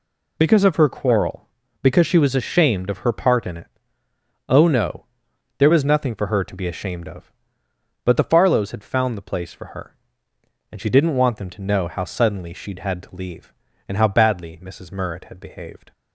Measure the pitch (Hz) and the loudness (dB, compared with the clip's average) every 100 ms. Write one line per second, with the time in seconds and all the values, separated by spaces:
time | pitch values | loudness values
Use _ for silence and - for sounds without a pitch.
0 | _ _ _ _ 160 214 190 165 151 - | _ _ _ _ 4 4 4 4 2 2
1 | 127 113 87 - _ _ _ _ - 175 | 2 2 2 -4 _ _ _ _ 2 4
2 | 165 170 139 127 - - 151 95 92 98 | 4 4 4 0 -2 2 2 0 -4 -2
3 | 123 - 131 123 92 85 - _ _ _ | -4 0 0 0 -2 -10 -14 _ _ _
4 | _ _ _ _ - 135 170 127 - - | _ _ _ _ 2 4 6 2 0 -6
5 | _ _ _ _ _ _ 147 160 127 151 | _ _ _ _ _ _ 4 4 2 0
6 | 131 110 101 104 90 90 90 85 95 87 | -2 -4 -2 -2 -2 -6 -6 -6 -8 -8
7 | 82 80 _ _ _ _ _ _ _ _ | -10 -14 _ _ _ _ _ _ _ _
8 | - 127 135 170 185 127 101 107 - 131 | 0 0 4 4 4 2 -2 -10 -6 -2
9 | 127 107 - 92 87 - - - - _ | -2 -6 -6 -6 -6 -12 -14 -14 -16 _
10 | _ _ _ _ _ _ _ 101 107 123 | _ _ _ _ _ _ _ -8 2 2
11 | 160 131 127 110 95 - 98 101 85 - | 2 0 0 -2 -10 -8 -2 -2 -2 -6
12 | 90 - 113 101 87 85 - 90 98 90 | -8 -2 -2 -2 -10 -12 -12 -8 -6 -8
13 | - 90 92 82 _ _ _ _ - 101 | -10 -10 -10 -10 _ _ _ _ -8 0
14 | 110 107 110 95 85 80 90 - 87 95 | 2 4 2 0 -10 -14 -16 -16 -12 -6
15 | 92 80 - 90 - - 85 - - _ | -6 -6 -14 -16 -16 -14 -14 -14 -20 _
16 | _ | _